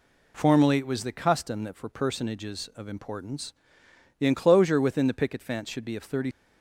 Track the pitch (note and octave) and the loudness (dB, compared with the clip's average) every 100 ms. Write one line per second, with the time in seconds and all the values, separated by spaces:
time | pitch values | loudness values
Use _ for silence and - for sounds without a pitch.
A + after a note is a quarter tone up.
0 | _ _ _ - D3+ D3+ C#3+ C#3 C3 B2 | _ _ _ 0 6 6 6 4 0 -4
1 | A#2+ - E3+ E3 - G#2+ G#2 - A2 - | -4 -2 0 0 -2 -6 -6 -8 -12 -4
2 | C3+ - A2+ G#2+ G#2 G2+ - - G#2 G#2 | -4 -2 -6 -6 -8 -10 -12 -14 -12 -12
3 | - G#2 F#2+ D3 - _ _ _ _ _ | -10 -10 -8 -10 -10 _ _ _ _ _
4 | _ _ C#3 C3 E3+ F#3 F3 D3+ C3+ D3 | _ _ 0 4 6 6 6 2 2 0
5 | C3 - C#3 - - A#2 G#2 - A2+ A2 | 0 0 -4 -4 -8 -8 -8 -10 -8 -10
6 | - C3+ C3 - _ _ | -6 -6 -6 -8 _ _